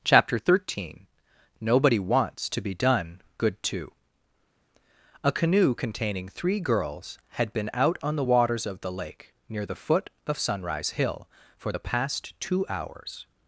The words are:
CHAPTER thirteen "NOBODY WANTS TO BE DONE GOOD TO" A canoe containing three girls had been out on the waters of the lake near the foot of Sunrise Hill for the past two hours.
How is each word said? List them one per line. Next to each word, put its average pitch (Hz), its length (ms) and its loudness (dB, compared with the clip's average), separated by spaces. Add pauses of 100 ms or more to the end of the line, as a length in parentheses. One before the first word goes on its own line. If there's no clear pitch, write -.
CHAPTER 120 360 6
thirteen - 640 0 (540)
"NOBODY 120 400 4
WANTS 101 500 -2
TO - 100 -4
BE 98 140 -4
DONE 95 480 0 (160)
GOOD 107 240 0
TO" - 320 -6 (1300)
A 143 80 4
canoe 170 420 4
containing 104 540 -4
three 190 320 -2
girls 92 580 -2 (120)
had 117 220 -2
been 107 200 -2
out 143 300 0
on 151 120 -2
the 147 80 -2
waters 120 460 2
of 95 140 -8
the 92 100 -4
lake 90 420 -10 (160)
near 104 160 -4
the 95 80 -6
foot - 380 -2 (160)
of 147 100 -4
Sunrise 87 520 -4
Hill 113 380 -2 (300)
for 107 140 -4
the 98 100 -4
past - 640 -4
two 185 260 -2
hours. - 600 -8 (200)